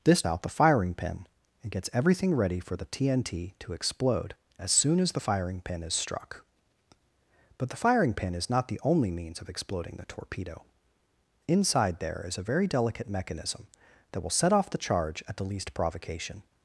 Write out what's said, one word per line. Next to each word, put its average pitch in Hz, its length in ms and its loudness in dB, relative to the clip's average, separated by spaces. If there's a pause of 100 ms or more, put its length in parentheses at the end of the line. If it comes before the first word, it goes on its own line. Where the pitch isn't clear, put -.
This 170 240 6
out 85 160 0
the - 60 -4
firing 113 460 4
pin 85 320 -4 (360)
and 104 80 -8
gets 95 220 -4
everything 180 420 4
ready 92 240 2
for 87 180 -4
the 95 100 -8
T 135 220 0
N 131 140 2
T 90 380 -6
to - 120 -8
explode 104 640 -2 (240)
as 92 140 -2
soon 160 260 4
as 185 140 2
the - 80 -4
firing 92 400 0
pin 85 240 -6
is 80 100 -6
struck. - 500 -6 (1120)
But 127 140 -4
the - 60 -8
firing 220 380 4
pin 90 200 -2
is 87 160 -4
not 127 160 2
the - 160 -6
only 135 300 4
means 85 280 -8
of - 80 -12
exploding 90 480 -6
the 90 100 -14
torpedo. - 560 -10 (840)
Inside 139 540 4
there 82 260 -4
is 92 100 -6
a 95 60 -4
very 151 240 2
delicate 117 420 0
mechanism 90 600 -6 (420)
that 92 120 -4
will 87 80 -4
set 180 220 4
off 202 180 4
the - 80 -4
charge 80 500 0
at - 80 -8
the 98 80 -4
least 98 280 -6
provocation. 82 680 -4 (220)